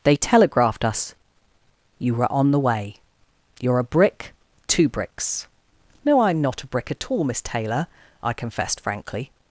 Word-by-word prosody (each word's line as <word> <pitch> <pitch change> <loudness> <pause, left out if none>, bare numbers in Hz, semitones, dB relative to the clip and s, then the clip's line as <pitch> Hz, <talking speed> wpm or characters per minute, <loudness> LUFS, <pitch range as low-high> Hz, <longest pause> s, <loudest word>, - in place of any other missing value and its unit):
They 145 0 +6
telegraphed 135 - +4
us 110 -1 -1 0.9
you 125 -1 -1
were 120 +1 +1
on 140 0 +3
the 145 - +4
way. 110 -6 -1 0.6
You're 125 0 +1
a 125 - +2
brick 170 - +2 0.3
two - - +5
bricks." - - -4 0.6
"No, 290 -3 +5
I'm 180 -8 +2
not 135 -1 -2
a - - -15
brick 125 -1 -4
at - - -7
all, 255 - +1
Miss 125 -5 -2
Taylor," 120 +8 -3 0.4
I 120 - -1
confessed 115 -2 -4
frankly. - - -7
125 Hz, 160 wpm, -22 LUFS, 120-155 Hz, 0.9 s, They